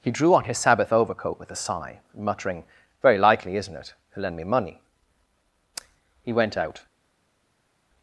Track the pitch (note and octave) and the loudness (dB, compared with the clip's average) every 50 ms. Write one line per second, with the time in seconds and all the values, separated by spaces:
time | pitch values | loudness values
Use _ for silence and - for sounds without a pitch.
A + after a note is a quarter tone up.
0 | _ B2 A#2 - D3 E3+ F#3 D3 A#2+ - A#2 - - C3 A#2+ G#2 G2+ - A2+ A2+ | _ -6 -2 2 4 4 4 4 2 -2 -6 0 4 4 4 4 4 2 4 2
1 | A#2 F#2 F#2+ - - F2 E2+ - F2 - F2+ - - - G2 E2+ D2 A#1+ A#1 - | 2 2 -2 -8 -8 -8 -8 -8 -14 -14 -12 -10 -6 -6 -6 -6 -8 -12 -16 -20
2 | _ _ _ G#2+ G#2 G#2 F#2+ - - G2+ F2+ E2 - _ _ _ _ _ _ _ | _ _ _ -6 -4 -4 -4 -4 -6 -6 -6 -6 -12 _ _ _ _ _ _ _
3 | - C3+ A2 F#2+ G2+ G#2+ A2 G#2+ - F#2 F#2 G#2 F#2+ F#2+ D#2+ C#2 - - - _ | 4 4 4 6 6 6 4 4 0 -6 -6 -6 -6 -6 -14 -16 -16 -18 -20 _
4 | _ _ _ G2+ G2 F#2 E2 E2 E2 F#2+ A#2 C3 G2+ D#2+ - _ _ _ _ _ | _ _ _ -8 -8 -6 -6 -8 -4 0 0 0 0 -2 -12 _ _ _ _ _
5 | _ _ _ _ _ _ _ _ _ _ _ _ _ _ _ - - _ _ _ | _ _ _ _ _ _ _ _ _ _ _ _ _ _ _ -18 -18 _ _ _
6 | _ _ _ _ _ B2 A2+ A#2 A2+ G#2 - F#2+ E2 D2 - - _ _ _ _ | _ _ _ _ _ -2 0 0 0 0 -2 -4 -6 -6 -8 -16 _ _ _ _
7 | _ _ _ _ _ _ _ _ _ _ _ _ _ _ _ _ _ _ _ _ | _ _ _ _ _ _ _ _ _ _ _ _ _ _ _ _ _ _ _ _